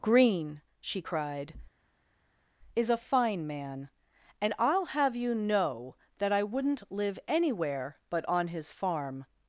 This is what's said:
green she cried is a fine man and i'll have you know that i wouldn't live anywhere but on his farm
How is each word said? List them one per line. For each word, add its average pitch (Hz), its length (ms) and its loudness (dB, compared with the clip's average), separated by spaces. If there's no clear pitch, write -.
green 196 600 4
she - 240 -6
cried 147 540 -4
is 226 160 0
a 233 80 2
fine 226 480 0
man 139 460 -8
and 214 160 0
i'll 330 280 2
have 277 280 2
you 240 220 0
know 180 580 0
that 202 140 0
i 202 100 2
wouldn't 262 480 -2
live 202 380 -2
anywhere 170 720 0
but 170 180 -2
on 175 200 0
his 165 240 -6
farm 143 540 -4